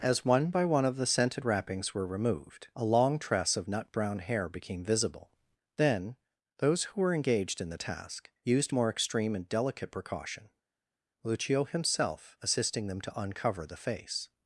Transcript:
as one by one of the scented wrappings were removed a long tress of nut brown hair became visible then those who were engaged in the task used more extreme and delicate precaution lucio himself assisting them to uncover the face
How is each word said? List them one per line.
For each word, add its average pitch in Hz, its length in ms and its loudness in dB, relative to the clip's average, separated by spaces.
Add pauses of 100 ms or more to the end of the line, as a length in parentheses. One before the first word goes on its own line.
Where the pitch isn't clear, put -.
as 127 240 2
one 127 240 6
by 180 160 2
one 151 180 4
of 131 120 2
the 131 100 -2
scented 123 400 2
wrappings 98 500 0
were 95 140 -2
removed 95 680 -2
a 120 120 -4
long 123 340 4
tress - 380 0
of 98 120 -4
nut 104 240 -4
brown 104 280 -2
hair 95 280 -2
became 90 360 -8
visible 107 480 0 (460)
then 120 400 2 (420)
those 156 240 2
who - 180 -4
were 180 140 2
engaged 120 460 0
in 85 100 -4
the 82 80 -10
task - 500 -8 (140)
used 135 320 2
more 120 180 4
extreme 107 460 0
and 90 120 -6
delicate 117 440 -2
precaution 92 560 -8 (760)
lucio 131 400 0
himself - 760 -2
assisting 113 460 -2
them 95 140 -4
to - 180 -8
uncover 98 480 -2
the - 100 -12
face - 520 -8 (160)